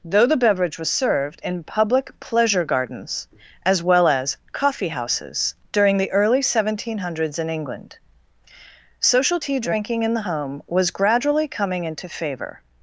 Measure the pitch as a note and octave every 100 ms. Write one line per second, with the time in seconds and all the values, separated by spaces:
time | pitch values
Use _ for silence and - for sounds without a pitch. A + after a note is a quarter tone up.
0 | E3+ G3+ B3 C#4+ A#3 F#3 F3+ - D#3+ -
1 | B3+ D3+ C#3+ - F3+ F3+ - - G#3+ B3+
2 | - - - A3+ A#3 G3 D3+ C3+ B2+ A#2
3 | - - - - - - F#3 F#3 F3 F3+
4 | E3+ C3+ C3 - _ - C#4 - E3+ D3
5 | A#2+ - C#2 - - - _ G#3 G3+ G3
6 | F#3 G3+ G#3+ C4 C4 A#3 G#3 G#3+ A#3 A3
7 | F3+ D#3+ D#3+ D3+ D#3+ D#3+ C#3+ A2 - -
8 | _ _ _ _ _ - - - _ _
9 | - B3 C#4 F4 - C4+ A#3 G#3+ G#3+ A3+
10 | A3+ A#3 G3+ D#3 C#3 C#3+ - F3+ F3+ -
11 | G3 A#3+ C#4+ D4 D#4 - G3 F3+ E3 D#3
12 | F3 - D#3 B2 G#2 - _ _